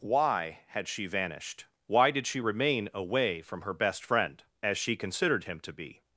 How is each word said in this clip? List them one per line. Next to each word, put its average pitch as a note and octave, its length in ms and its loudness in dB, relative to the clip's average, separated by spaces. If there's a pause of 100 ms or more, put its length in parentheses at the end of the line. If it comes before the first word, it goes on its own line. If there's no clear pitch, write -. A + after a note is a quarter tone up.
Why A2 680 2
had G2 180 -4
she - 180 -4
vanished? F2+ 600 -4 (200)
Why A#2+ 240 6
did C#3 160 -2
she - 160 -2
remain A2+ 540 2
away G2 480 0
from E2+ 220 -10
her F#2+ 100 -4
best G2 320 0
friend, F#2+ 400 0 (180)
as G2+ 160 0
she A#2 180 -2
considered G#2+ 500 0
him E2+ 160 -8
to - 100 -12
be? D2+ 300 -14 (140)